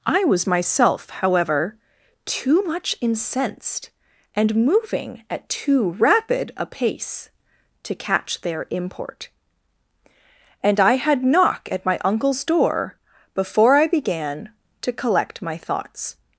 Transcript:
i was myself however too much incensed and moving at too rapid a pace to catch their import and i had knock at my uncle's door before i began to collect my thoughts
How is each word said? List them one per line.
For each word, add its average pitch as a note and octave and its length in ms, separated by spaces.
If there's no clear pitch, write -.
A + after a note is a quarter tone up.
i F4+ 180
was G#3 240
myself F3+ 640
however F3 680
too D#4+ 380
much F4 380
incensed - 880
and G#3+ 200
moving B3 760
at - 200
too C4 500
rapid D#4+ 580
a F3 80
pace - 640
to G3+ 120
catch - 460
their D#3+ 280
import - 600
and G3+ 160
i A3 140
had C4 300
knock D4+ 480
at F#3 140
my F#3 180
uncle's B3 400
door F#3+ 540
before A3 420
i D#4 120
began E3 600
to B3 100
collect A3+ 500
my E3 160
thoughts - 580